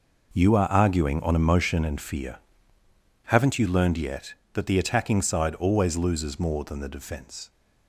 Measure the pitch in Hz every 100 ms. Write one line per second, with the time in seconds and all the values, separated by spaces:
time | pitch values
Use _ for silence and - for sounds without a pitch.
0 | _ _ _ - 92 107 95 98 104 90
1 | 71 76 85 82 80 90 - 85 80 73
2 | - 73 65 65 _ _ _ _ _ _
3 | _ _ - 117 135 - 101 90 90 82
4 | 69 67 - - _ - - 92 85 117
5 | - 101 - 87 80 78 92 104 90 80
6 | 87 82 76 71 85 76 71 71 69 71
7 | - 82 64 - - _ _ _